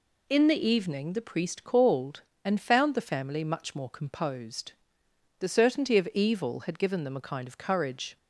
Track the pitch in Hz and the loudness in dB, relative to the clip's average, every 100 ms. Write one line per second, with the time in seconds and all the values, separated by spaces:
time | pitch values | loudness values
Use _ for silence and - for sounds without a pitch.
0 | _ _ _ 285 302 311 220 233 185 139 | _ _ _ 4 4 4 2 0 0 -6
1 | 151 202 226 - 180 - - 247 247 143 | -6 -6 -4 -4 -4 -6 0 4 6 4
2 | 131 - _ _ 196 208 - 247 294 254 | -2 -14 _ _ -2 -2 2 4 4 -2
3 | - 139 135 151 156 160 - - 127 - | -4 -6 -4 -4 -4 -6 -6 -10 -10 -10
4 | 143 - 156 131 113 - - _ _ _ | -10 -6 -6 -6 -10 -12 -14 _ _ _
5 | _ _ _ _ 185 - 233 269 269 214 | _ _ _ _ -2 4 4 4 2 2
6 | 170 202 214 220 127 120 - 165 190 190 | 2 0 0 0 -4 -4 -8 -4 -2 -2
7 | 139 135 - 135 123 - - 190 139 131 | -6 -8 -8 -8 -8 -10 -2 0 -2 -6
8 | - - | -12 -14